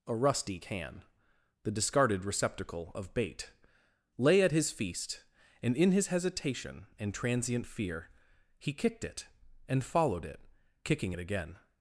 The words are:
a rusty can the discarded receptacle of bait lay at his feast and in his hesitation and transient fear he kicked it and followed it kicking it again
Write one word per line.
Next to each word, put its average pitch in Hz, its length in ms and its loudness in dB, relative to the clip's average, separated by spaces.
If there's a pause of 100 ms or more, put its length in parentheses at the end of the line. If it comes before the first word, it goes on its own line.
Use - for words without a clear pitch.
a 120 80 -2
rusty 113 440 2
can 80 480 -8 (600)
the 110 60 0
discarded 107 540 4
receptacle 95 720 -4
of 98 200 -8
bait - 360 -4 (680)
lay 160 240 6
at 180 120 4
his 156 180 2
feast - 540 -6 (360)
and 120 160 2
in 180 140 6
his 196 160 4
hesitation 147 800 -4 (120)
and 101 140 -2
transient 120 540 0
fear 85 420 -6 (500)
he 147 140 -4
kicked 226 320 -2
it - 240 -10 (380)
and 131 180 2
followed 110 400 2
it - 160 -12 (420)
kicking 113 300 0
it 87 80 -6
again 87 380 -4 (240)